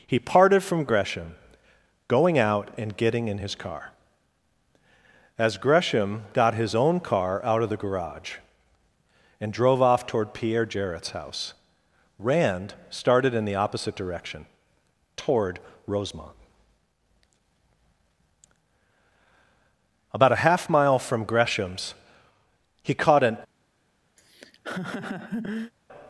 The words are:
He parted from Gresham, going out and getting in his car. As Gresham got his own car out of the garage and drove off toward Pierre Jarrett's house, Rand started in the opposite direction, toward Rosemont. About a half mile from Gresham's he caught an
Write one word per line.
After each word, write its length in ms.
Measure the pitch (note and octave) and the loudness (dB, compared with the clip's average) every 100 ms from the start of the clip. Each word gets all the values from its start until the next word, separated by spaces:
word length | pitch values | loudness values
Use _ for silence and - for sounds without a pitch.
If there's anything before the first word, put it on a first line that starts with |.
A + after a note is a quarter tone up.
He 140 | - B2 | 0 -2
parted 420 | - F3+ F#3+ G3 | 4 6 6 6
from 220 | F#3 E3+ | 2 -4
Gresham, 520 | C3+ A2 F#2+ F#2+ E2 E2 - - _ _ _ _ - | 0 0 0 -6 -12 -16 -20 -20 _ _ _ _ 0
going 300 | B2 F3 D#3 | 2 4 4
out 320 | G#2+ G#2 G2 - | 2 0 -2 -10
and 200 | G#2+ G2 | -10 0
getting 300 | A2+ A#2 A2+ | 0 0 -4
in 100 | G2+ | -6
his 180 | G2 | -8
car. 360 | - G2 D#2 - _ _ _ _ _ _ _ _ _ _ _ _ _ _ - | -10 -10 -12 -14 _ _ _ _ _ _ _ _ _ _ _ _ _ _ -2
As 200 | A2+ G#2+ | 0 0
Gresham 680 | B2+ D#3+ E3+ B2 G2+ A2 G#2+ | 4 4 4 0 0 -4 -4
got 200 | - A2+ | 2 2
his 220 | A2 A2+ | 2 -2
own 240 | A2 C#3+ F3 | 2 2 0
car 440 | - G2+ F#2 G2 | 0 -2 0 -4
out 180 | A#2+ A2+ | 0 0
of 60 | A2+ | 0
the 80 | G#2+ | -4
garage 580 | G2+ F#2+ E2 D2+ - - _ _ _ _ _ _ _ _ _ _ | -4 -6 -6 -12 -16 -16 _ _ _ _ _ _ _ _ _ _
and 120 | G#2+ | -8
drove 300 | G#2 B2+ C3 | 2 2 4
off 240 | B2+ B2 | 4 4
toward 280 | - A#2 G#2+ | 0 -4 -4
Pierre 320 | - A#2 A2+ | -4 -2 -2
Jarrett's 460 | A2+ G2+ G2 E2+ - | -2 -4 -6 -6 -10
house, 420 | F2+ C#2 - - - _ _ _ _ _ - | -10 -10 -12 -12 -14 _ _ _ _ _ -6
Rand 560 | G#2 D#3+ C3+ F2+ G2+ - - | -2 2 0 -2 -8 -16 -16
started 440 | - - B2 C3 | -4 2 4 4
in 120 | A#2 | 0
the 100 | G#2 | -2
opposite 400 | G2 G#2 A#2+ - | 0 -2 -2 -8
direction, 500 | - F#2 E2+ - D2+ D2+ _ _ _ _ _ _ - | -6 -8 -8 -12 -16 -18 _ _ _ _ _ _ -8
toward 420 | - B2 F#2+ F2+ - - - | 0 0 0 -6 -16 -18 -6
Rosemont. 480 | G2+ G2+ D#2+ D2+ - _ _ _ _ _ _ _ _ _ _ _ _ _ _ _ _ _ _ _ _ _ _ _ _ _ _ _ _ _ _ _ _ _ _ _ _ _ | -4 -4 -10 -18 -20 _ _ _ _ _ _ _ _ _ _ _ _ _ _ _ _ _ _ _ _ _ _ _ _ _ _ _ _ _ _ _ _ _ _ _ _ _
About 180 | G#2+ C3 | 4 4
a 120 | A#2 | 6
half 260 | E3 F3 - | 4 2 4
mile 300 | D#3 C#3+ C3 | 4 4 2
from 240 | - A#2 | 0 -4
Gresham's 680 | G#2+ A2+ A#2 - F#2+ F#2 - - _ _ _ _ _ _ _ _ | 0 2 2 0 -4 -8 -12 -14 _ _ _ _ _ _ _ _
he 120 | - | -6
caught 280 | - - D3 | 0 4 4
an 140 | B2 A2 - _ _ _ _ _ _ _ _ _ - _ - F#3+ F3 G3+ G#3+ F#3 - A#3 G#3+ A3 A3+ _ _ - | 4 -2 -14 _ _ _ _ _ _ _ _ _ -20 _ -10 -8 -8 -8 -8 -10 -6 -6 -4 -6 -8 _ _ -20